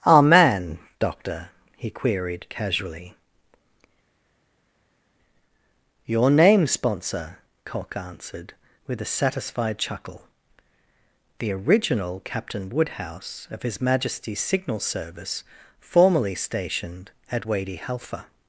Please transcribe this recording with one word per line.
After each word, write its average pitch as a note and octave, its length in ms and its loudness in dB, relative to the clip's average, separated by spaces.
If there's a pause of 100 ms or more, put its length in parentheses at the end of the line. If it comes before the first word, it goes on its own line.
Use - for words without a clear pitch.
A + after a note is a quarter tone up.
"Our D#3 200 10
man, A#2 560 6 (180)
Doctor?" E2+ 520 -4 (280)
he A2 140 -6
queried F2+ 580 -2
casually. F2+ 640 -6 (3000)
"Your A#2 240 4
name E3 380 6
sponsor," F2+ 680 -4 (260)
Koch - 320 -8
answered, F2+ 580 -12 (320)
with B2 160 -6
a - 20 -6
satisfied A#2 760 -2
chuckle; - 440 -10 (1160)
"the A2 100 -2
original G2 680 0
Captain G2 500 -8
Woodhouse G2 800 -6
of - 140 -10
his A#2 160 -6
majesty's B2+ 600 -2
signal D#3 380 -4
service, F2 640 -8 (380)
formerly E3 560 4
stationed F#2 720 -6 (220)
at A2+ 160 -4
Wady G2 320 -4
Halfa." - 480 -8 (240)